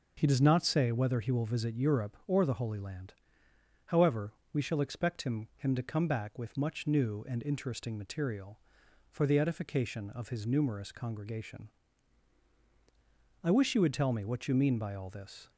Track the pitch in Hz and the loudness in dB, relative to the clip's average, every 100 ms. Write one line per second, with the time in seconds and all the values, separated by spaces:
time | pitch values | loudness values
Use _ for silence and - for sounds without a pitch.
0 | _ - 147 131 147 165 - 156 123 117 | _ 0 2 6 6 6 4 2 2 2
1 | 127 123 131 123 110 120 117 113 143 135 | 0 0 0 0 0 -2 -2 0 2 2
2 | 104 - - 190 160 127 117 104 98 92 | 0 -10 0 2 2 0 -2 -4 -6 -10
3 | 95 _ _ _ _ _ _ _ - 170 | -14 _ _ _ _ _ _ _ 0 6
4 | 170 113 104 _ _ 147 135 151 139 - | 6 4 -6 _ _ -4 -2 -2 -2 0
5 | 170 - 131 113 107 _ 139 127 123 160 | -2 -2 -4 -4 -6 _ -2 -2 0 -2
6 | 165 127 104 - - - 147 - - 147 | 0 -2 -4 -8 -8 -4 -4 -4 0 2
7 | 117 104 - 120 147 143 131 113 120 110 | 2 -2 -4 -4 -2 -4 -6 -8 -8 -8
8 | 101 - 139 104 95 104 _ _ _ _ | -8 -6 -4 -4 -10 -18 _ _ _ _
9 | _ - 143 143 156 160 - 139 120 113 | _ -2 2 4 2 -2 -4 -2 -2 -4
10 | 101 120 113 117 107 139 143 104 101 - | -8 -8 -8 -4 0 2 0 -2 -10 -8
11 | 117 107 101 90 - 107 107 _ _ _ | -8 -6 -8 -8 -10 -14 -16 _ _ _
12 | _ _ _ _ _ _ _ _ _ _ | _ _ _ _ _ _ _ _ _ _
13 | _ _ _ _ 170 220 269 233 170 131 | _ _ _ _ 2 4 4 4 2 2
14 | 135 117 101 120 - 127 139 120 107 98 | 0 0 -4 -4 0 2 4 2 -2 -6
15 | 95 101 98 - - | -8 -12 -14 -18 -20